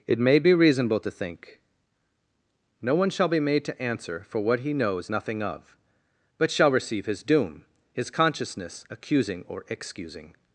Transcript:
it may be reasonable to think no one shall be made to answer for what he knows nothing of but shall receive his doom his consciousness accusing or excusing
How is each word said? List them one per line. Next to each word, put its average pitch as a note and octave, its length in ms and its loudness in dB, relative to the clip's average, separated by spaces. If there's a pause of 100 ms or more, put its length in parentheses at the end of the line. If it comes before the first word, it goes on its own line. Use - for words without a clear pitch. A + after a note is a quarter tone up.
it A2+ 120 2
may C3 200 6
be F3 140 4
reasonable C3+ 480 4
to G2 100 -6
think - 500 -12 (1200)
no B2 140 0
one F#3+ 160 2
shall F#3 160 0
be E3 120 2
made D3 260 2
to - 180 -8
answer A2 460 -6
for A2+ 120 -4
what A#2 200 2
he C#3+ 120 -6
knows G#2+ 400 -2
nothing G#2+ 320 -4
of F2 340 -8 (640)
but D#3+ 140 0
shall D#3 200 4
receive A#2+ 360 -2
his G#2 160 -6
doom A2 420 0 (260)
his B2 200 -6
consciousness C3 800 -4
accusing G#2 580 -2
or F#2 200 -10
excusing D#2+ 680 -12 (180)